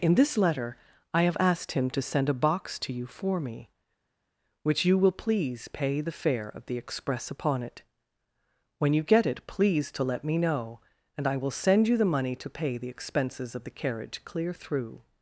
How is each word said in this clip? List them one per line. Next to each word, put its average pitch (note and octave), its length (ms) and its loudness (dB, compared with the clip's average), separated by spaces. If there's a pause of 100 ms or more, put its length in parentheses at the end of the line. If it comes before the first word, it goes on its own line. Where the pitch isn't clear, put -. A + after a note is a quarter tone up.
In F3 140 4
this C4+ 200 4
letter D3+ 420 0 (360)
I E3+ 100 6
have F3 140 2
asked F#3 360 0
him C3 180 0
to C#3 100 -2
send C3+ 280 0
a C3 100 -2
box D#3 400 -2
to - 140 -6
you B2 120 -4
for F#3+ 360 -4
me, A#2+ 280 -10 (960)
which D3+ 200 2
you F#3+ 140 6
will F#3 140 6
please D#3+ 560 -2
pay C#3 320 -2
the D#3+ 100 -4
fare A#2+ 380 -2
of - 180 -12
the B2 100 -4
express - 540 -6
upon C#3 320 -2
it, - 200 -12 (960)
when D3 140 4
you D3+ 120 2
get A3 220 6
it - 200 -4
please F3+ 460 0
to - 100 -4
let B2+ 220 -2
me D#3 120 0
know, C3 440 -2 (360)
and C#3 120 -2
I C3+ 80 0
will C3+ 160 -2
send G#3 340 4
you A#3+ 100 4
the A3 80 2
money C3+ 300 0
to - 140 -10
pay C3+ 280 -4
the B2 120 -8
expenses B2+ 680 -4
of A#2+ 80 -8
the A#2+ 80 -10
carriage - 540 -6
clear E3 280 -6
through. B2 500 -6 (180)